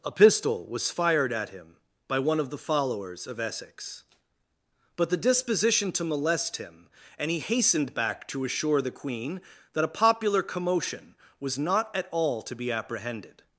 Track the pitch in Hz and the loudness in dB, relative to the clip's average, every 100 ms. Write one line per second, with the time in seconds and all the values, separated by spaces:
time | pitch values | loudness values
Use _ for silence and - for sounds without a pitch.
0 | 98 - 208 - 139 98 85 113 - - | -8 8 8 8 0 -2 -4 -6 -4 0
1 | 170 160 131 113 101 95 82 82 _ _ | 2 2 2 -2 -6 -10 -18 -20 _ _
2 | _ 135 139 156 135 139 - 151 135 107 | _ 0 2 0 -2 -6 -2 0 0 -4
3 | 95 90 - 113 113 - 85 - - - | -6 -10 -10 -6 -6 -6 -14 -14 -14 -16
4 | _ _ _ _ _ _ _ _ _ - | _ _ _ _ _ _ _ _ _ -2
5 | 170 175 143 - - 220 226 220 202 - | 0 2 4 2 0 2 2 2 0 -2
6 | 165 147 151 165 - - 92 82 - - | -2 0 0 0 -2 -8 -12 -16 -20 -20
7 | - - 151 170 131 247 214 156 131 - | -20 -6 -4 -4 0 2 4 4 0 0
8 | 113 101 - 135 131 - 151 147 131 - | -2 -4 -8 -4 -4 -2 2 2 0 -6
9 | 143 117 127 180 - - _ 156 156 - | -8 -6 -6 -8 -12 -20 _ -2 -2 4
10 | 226 226 214 196 185 180 175 180 - 110 | 4 4 2 0 0 -2 0 0 -2 -8
11 | - _ - _ 139 127 156 202 220 190 | -14 _ -20 _ -6 -2 2 2 0 -6
12 | - 165 160 117 - 120 120 113 - 113 | -4 0 0 0 -6 -6 -2 -2 -4 -6
13 | 117 117 - - _ | -6 -8 -10 -20 _